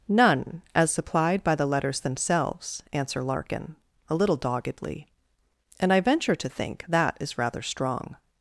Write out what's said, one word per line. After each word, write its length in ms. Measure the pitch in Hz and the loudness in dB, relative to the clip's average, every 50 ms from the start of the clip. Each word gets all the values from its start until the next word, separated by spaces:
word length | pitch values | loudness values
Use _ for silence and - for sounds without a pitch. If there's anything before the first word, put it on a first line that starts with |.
| _ | _
'None, 560 | - 202 226 247 214 151 127 - - - 165 _ _ _ | 4 6 6 6 6 6 2 0 -6 -12 -14 _ _ _
as 180 | 165 165 160 | 2 2 4
supplied 520 | - - - - - 165 160 165 185 196 - | 2 -2 -4 0 0 2 2 2 0 2 2
by 120 | 170 156 | 0 2
the 100 | 147 143 | 2 2
letters 340 | 139 143 139 139 139 135 - | 2 2 0 0 0 -4 -2
themselves,' 800 | - 139 127 - - - 175 170 135 - - - - - - - _ _ | -4 -4 -4 -2 0 0 2 0 0 -2 -4 -8 -10 -12 -12 -12 _ _
answer 320 | - 147 135 - - 131 127 | -4 -4 -4 -2 -4 -4 -4
Larkin, 520 | 131 135 - - - - 110 - 160 156 _ _ _ _ _ _ _ | -2 -4 -4 -4 -4 -8 -8 -8 -10 -16 _ _ _ _ _ _ _
a 60 | 156 | 0
little 200 | 165 202 202 165 | 2 4 2 2
doggedly, 760 | 131 - 127 123 123 - 131 131 - - - - - 151 _ _ _ _ _ _ _ _ _ _ _ _ _ - _ | 2 0 -2 -2 -2 -4 -6 -8 -8 -10 -10 -10 -10 -12 _ _ _ _ _ _ _ _ _ _ _ _ _ -4 _
'and 140 | 190 185 190 | 2 4 4
I 60 | 190 | 4
venture 360 | 185 240 285 330 - - 170 | 4 4 2 2 2 0 -2
to 140 | - - | -2 -2
think 380 | 131 - - - - - - - | -8 -6 -4 -6 -6 -6 -12 -6
that 300 | - 165 165 160 - - - | 0 0 2 2 0 -2 -4
is 200 | 143 143 - - | -10 -8 -4 -4
rather 240 | 120 120 - - | -4 -2 -4 -6
strong.' 540 | 117 - - - 135 131 127 - - - - - _ _ _ _ | -8 -8 -6 -4 -4 -4 -4 -6 -8 -10 -14 -18 _ _ _ _